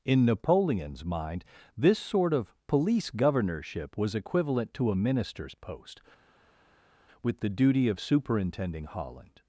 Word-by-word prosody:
In 130 -1 +5
Napoleon's 115 - +1
mind 85 0 -5 0.3
this 195 +8 +5
sort 180 -5 +1
of 110 -11 -1
Police 180 +8 +1
Governorship 110 - -1
was 105 +1 -1
equivalent 130 - -1
to 125 -3 0
a 105 - 0
Minister's 120 +3 -2
post, - - -15 1.2
with 120 -1 -2
the 110 - -1
duty 130 +4 +4
of 100 -4 -1
superintending 95 - -1
Holland. 65 -3 -12
115 Hz, 125 wpm, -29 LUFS, 90-145 Hz, 1.2 s, In